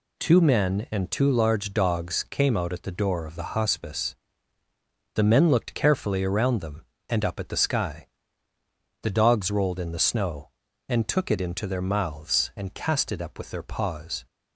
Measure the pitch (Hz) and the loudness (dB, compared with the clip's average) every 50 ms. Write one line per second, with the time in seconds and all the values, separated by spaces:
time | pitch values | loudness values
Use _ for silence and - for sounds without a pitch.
0 | _ _ _ _ - - 165 185 170 151 127 107 98 92 95 98 110 - 113 101 | _ _ _ _ 2 6 6 6 8 6 4 4 2 2 0 0 -2 -2 -2 -2
1 | 92 - - - 135 143 131 117 113 110 110 104 107 104 98 110 95 92 85 85 | -2 -2 0 0 2 2 4 2 2 2 2 0 -2 -4 0 0 2 2 0 -2
2 | 85 85 - - - _ - - 139 139 117 92 85 87 90 - - - 90 - | -4 -4 -6 -6 -6 _ -2 0 2 2 2 0 0 -2 -4 -6 -6 -8 -4 -2
3 | 104 98 92 85 80 78 80 82 - - - 110 110 107 - - - 78 76 - | 0 0 0 -2 -4 -6 -8 -8 -8 -4 -2 -2 -2 -2 -4 -4 -6 -10 -8 -6
4 | - - - _ _ _ _ _ _ _ _ _ _ _ _ _ _ _ _ _ | -8 -8 -8 _ _ _ _ _ _ _ _ _ _ _ _ _ _ _ _ _
5 | _ _ _ - 104 104 110 135 170 165 139 113 - - - - - 147 147 - | _ _ _ 2 4 6 6 6 6 6 4 2 0 -4 -6 0 2 2 2 2
6 | - 104 95 95 95 95 98 104 117 131 123 104 87 78 73 78 - _ _ _ | 0 -2 0 0 0 0 2 2 2 2 0 0 -2 -6 -10 -12 -16 _ _ _
7 | _ - 113 110 104 90 - - - - 104 - - - - 113 101 82 76 76 | _ -2 -2 0 0 0 -2 -4 -6 -6 -2 -2 -2 0 0 -2 -2 -2 -6 -10
8 | - _ _ _ _ _ _ _ _ _ _ _ _ _ _ _ _ _ _ _ | -16 _ _ _ _ _ _ _ _ _ _ _ _ _ _ _ _ _ _ _
9 | - 110 95 107 107 117 120 107 92 - 101 104 98 92 90 90 87 82 82 82 | -6 -2 2 4 6 6 4 4 0 -2 0 0 0 0 0 -2 -4 -4 -2 -2
10 | - - - 113 101 87 80 73 - _ _ _ _ _ _ _ _ - 120 120 | -2 0 0 0 -2 -2 -4 -6 -12 _ _ _ _ _ _ _ _ -2 0 0
11 | 113 - - - - - 113 95 92 87 87 - - 95 95 92 92 95 98 104 | 0 0 -2 -2 0 0 -2 0 0 -4 -4 -4 -4 -4 -2 -2 0 0 0 0
12 | 95 82 80 76 76 - - - - - _ 104 101 92 - - - - 156 135 | 0 -2 -4 -8 -6 -4 -2 -2 -2 -4 _ -8 -8 -8 -8 -4 -2 -2 -2 -2
13 | - - 101 82 85 80 _ - 90 - - 87 - - - - 110 92 80 76 | -2 -4 -4 -6 -6 -8 _ -12 -10 -8 -8 -8 -6 -6 -4 -2 -2 -2 -4 -6
14 | 78 82 - - - _ _ _ _ _ _ | -8 -10 -10 -12 -12 _ _ _ _ _ _